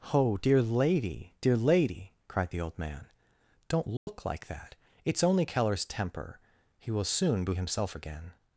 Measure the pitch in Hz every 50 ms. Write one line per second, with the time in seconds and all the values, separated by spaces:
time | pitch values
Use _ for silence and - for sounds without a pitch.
0 | - - - 143 135 120 104 95 - 131 139 135 120 110 117 120 135 156 190 160
1 | 117 90 82 113 - - _ _ - 131 123 113 113 139 170 185 160 117 95 92
2 | 95 - _ _ _ - - 98 92 - - 85 85 82 - - 82 78 73 69
3 | - - _ _ _ _ _ _ _ _ _ _ _ _ - 165 - - 107 -
4 | _ - - - - - 78 80 - - 80 76 - - - _ _ _ _ _
5 | _ 156 165 - 175 175 190 185 170 - - 127 117 107 101 92 - - - -
6 | 101 87 - 80 - - - - _ _ _ _ _ _ _ _ - 120 110 104
7 | 98 - - - 190 175 123 95 90 92 90 92 92 85 - - 104 - - 80
8 | 73 78 78 78 82 87 - _ _ _ _